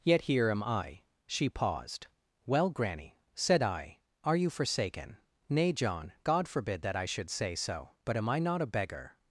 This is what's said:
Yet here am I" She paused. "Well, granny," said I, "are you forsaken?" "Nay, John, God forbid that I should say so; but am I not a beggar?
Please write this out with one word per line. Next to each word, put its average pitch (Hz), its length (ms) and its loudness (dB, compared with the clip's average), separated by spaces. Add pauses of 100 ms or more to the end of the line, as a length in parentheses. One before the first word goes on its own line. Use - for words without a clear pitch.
Yet 165 180 6
here 123 280 4
am 104 140 0
I" 101 380 -2 (260)
She - 220 0
paused. - 580 -4 (380)
"Well, 151 240 2
granny," 95 480 -4 (180)
said 175 260 4
I, 90 380 -2 (240)
"are 156 120 4
you 175 140 2
forsaken?" - 680 -4 (320)
"Nay, 165 240 4
John, 87 400 -2 (100)
God 160 240 2
forbid 98 340 -4
that 95 140 -2
I 92 100 0
should 90 240 -4
say 92 260 -2
so; 82 340 -6 (160)
but 117 120 0
am 110 120 0
I 139 100 0
not 175 220 0
a 160 40 2
beggar? 92 520 -4 (140)